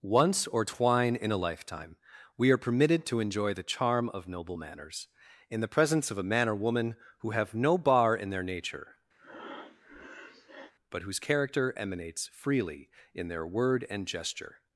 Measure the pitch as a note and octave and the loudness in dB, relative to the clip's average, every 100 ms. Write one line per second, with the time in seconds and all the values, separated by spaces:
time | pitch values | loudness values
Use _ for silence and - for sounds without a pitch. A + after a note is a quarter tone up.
0 | G2 A2+ E3 F#3+ - A#2 G#2+ - A#2+ B2 | 4 6 6 2 0 0 -2 2 4 4
1 | A#2+ A#2+ G#2+ G#2 F2 D#2+ - D#2+ D#2+ - | 4 0 0 0 0 -4 -10 -12 -12 -18
2 | - - - - B2+ B2+ B2 A#2+ D3+ E3 | -20 -20 -20 2 4 4 4 4 4 4
3 | - A#2 G#2 G2+ G#2 F#2 - - B2 A#2+ | 2 -2 0 0 -2 -2 -6 -2 2 2
4 | A#2 G2 F#2 F2+ E2+ E2+ D2+ D#2 D2+ - | 0 -6 -8 -10 -8 -8 -10 -12 -12 -14
5 | - _ - - _ A2+ A2+ - D#3 D#3+ | -16 _ -20 -20 _ -4 0 4 4 4
6 | - G2+ F#2 A2+ A2+ G#2 A2+ A#2+ A#2 A2+ | 0 -4 0 2 2 2 2 2 0 -6
7 | - _ A2+ A2 G#2 G#2+ C#3 F3+ C#3+ B2+ | -18 _ -2 -2 -2 0 2 4 6 6
8 | A2+ A2 G2+ F#2+ F2+ F2+ - C#2+ - _ | 6 2 -2 -4 -4 -6 -8 -12 -16 _
9 | _ _ - - - - - _ - - | _ _ -20 -16 -14 -14 -18 _ -20 -20
10 | - - - - _ - - _ _ F2 | -18 -18 -20 -20 _ -20 -20 _ _ -10
11 | F#2 F#2+ - D3 C#3 C#3+ B2+ - G2+ F2+ | -8 -8 0 0 2 0 -2 -2 -6 -6
12 | E2 - - - C#3 C3+ F2+ D2 C2+ - | -8 -10 -12 -6 0 0 0 -6 -16 -20
13 | - F2 F2 E2+ E2 G2+ B2+ B2+ B2 G2+ | -16 -10 -6 -6 -4 0 2 0 -2 -6
14 | F#2 E2+ E2 - - - _ | -6 -6 -8 -10 -14 -18 _